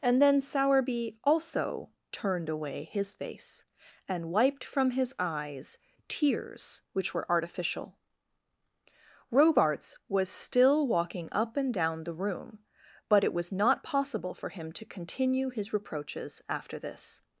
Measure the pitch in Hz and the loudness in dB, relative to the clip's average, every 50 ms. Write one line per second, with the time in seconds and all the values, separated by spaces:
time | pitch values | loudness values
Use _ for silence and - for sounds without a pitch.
0 | - 247 247 254 285 285 277 277 269 - - 277 269 277 277 269 254 262 240 240 | 4 4 4 6 6 6 6 4 2 0 0 0 2 4 4 2 2 0 -2 -2
1 | 233 226 220 _ _ 285 311 320 320 - - - 135 113 71 67 73 - _ _ | -4 -4 -8 _ _ 2 2 4 2 -2 -2 -2 -2 -2 -4 -6 -8 -10 _ _
2 | _ _ - - - 202 185 170 165 160 156 156 156 143 139 143 151 - - 208 | _ _ -8 -4 -2 -2 -2 0 -2 -4 -4 -4 -4 -6 -6 -8 -8 -4 -4 -2
3 | 202 - - _ - - - - - - - - - _ _ _ - - - _ | -2 -2 -4 _ -8 -8 -6 -6 -6 -6 -6 -8 -10 _ _ _ -20 -20 -20 _
4 | _ - 190 170 165 165 170 202 254 277 277 - - - - 277 262 262 247 262 | _ -4 -4 -4 -2 0 2 4 4 4 2 0 -14 -4 0 2 2 2 2 2
5 | 262 - - - 180 170 160 147 147 147 147 131 - - - _ _ _ _ _ | 0 -2 0 -2 -2 -2 -2 -4 -6 -6 -8 -8 -6 -8 -8 _ _ _ _ _
6 | _ _ - - 302 285 233 - - - - - - - - - _ _ _ 190 | _ _ -2 2 2 2 2 0 -2 -6 -10 -10 -8 -8 -8 -10 _ _ _ -4
7 | 180 - - 175 - - 175 170 165 175 - - 165 - - 165 - 180 - _ | -4 -2 -4 -4 0 2 2 2 2 -2 -6 -4 -4 -4 -4 -6 -8 -10 -16 _
8 | _ _ _ _ _ _ _ _ _ _ _ _ _ _ _ _ _ _ _ _ | _ _ _ _ _ _ _ _ _ _ _ _ _ _ _ _ _ _ _ _
9 | _ - - - _ _ 233 262 311 330 302 220 170 151 151 - - - - - | _ -20 -20 -20 _ _ 4 6 6 8 6 6 4 4 2 -2 -4 -8 -8 -10
10 | _ _ 190 196 190 185 - - - - - 247 254 269 285 311 302 247 214 170 | _ _ 0 0 0 0 -4 -6 -6 0 4 6 6 6 6 4 2 2 2 0
11 | 170 170 - 180 165 - - 196 233 220 - 285 269 262 220 196 165 165 160 160 | 0 -2 -4 -8 -8 -4 -2 -2 -2 0 -2 -2 -2 -2 0 0 -2 -2 -2 -4
12 | 160 170 165 156 190 208 185 98 76 - - - _ _ _ _ - - - - | -6 -6 -6 -4 -4 -4 -4 -4 -8 -12 -16 -20 _ _ _ _ -20 -20 -20 -20
13 | _ _ 208 202 196 - - 175 170 - 190 185 208 240 254 254 - - - 277 | _ _ 4 6 6 4 0 0 -2 -2 0 2 2 2 2 0 -4 -2 -2 -2
14 | 277 - - 185 170 180 180 - - 170 - 185 160 160 165 - - _ - 190 | 0 0 -4 -4 -4 -6 -8 -6 -8 -8 -8 -8 -8 -8 -8 -10 -10 _ -8 -8
15 | 175 175 - - 262 262 262 262 262 262 - 226 202 - - 202 208 - 185 147 | -8 -8 -2 0 0 2 2 0 0 -2 -2 -4 -4 -2 -2 -2 -2 -2 -6 -6
16 | 147 - - 151 127 147 - - - - 156 147 - - - 151 151 147 147 - | -6 -6 -8 -8 -6 -6 -6 -8 -4 -4 -4 -4 -4 -8 -10 -8 -8 -8 -6 -6
17 | - - - - _ _ _ _ | -6 -6 -6 -8 _ _ _ _